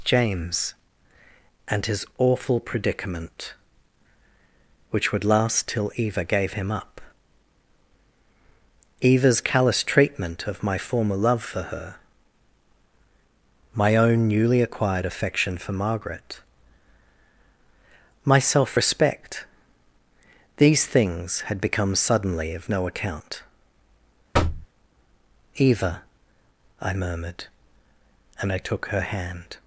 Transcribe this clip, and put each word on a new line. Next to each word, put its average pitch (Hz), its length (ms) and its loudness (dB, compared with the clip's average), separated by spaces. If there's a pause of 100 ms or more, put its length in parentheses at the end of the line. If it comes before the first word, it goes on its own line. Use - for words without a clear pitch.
James, 98 680 0 (920)
and 104 180 -2
his 104 200 -4 (120)
awful 127 420 2
predicament, 92 920 -6 (1400)
which - 220 -2
would 98 120 -2
last 107 440 2
till 104 280 -4
Eva 104 300 -2
gave 98 280 0
him 98 180 -4
up; - 300 -8 (2000)
Eva's 127 400 6
callous 127 420 2
treatment 98 640 0
of 98 160 -6
my 98 160 0
former 107 380 -2
love 110 260 2
for 92 220 -8
her; 80 320 -10 (1800)
my 107 200 2
own 117 320 6
newly 113 360 4
acquired 95 440 -2
affection 92 520 -4
for - 160 -8
Margaret; 101 680 -6 (1800)
my 135 160 6
self - 380 2
respect, - 720 0 (1120)
these 147 280 6
things 90 640 -2
had 101 120 -4
become 98 360 0
suddenly 90 580 0
of 85 160 -10
no 95 180 -2
account. - 540 -8 (2250)
"Eva," 110 460 2 (760)
I 92 140 -4
murmured; 87 500 -6 (960)
and 98 120 -2
I 92 60 -2
took - 280 -6
her 98 160 -2
hand. 90 640 -8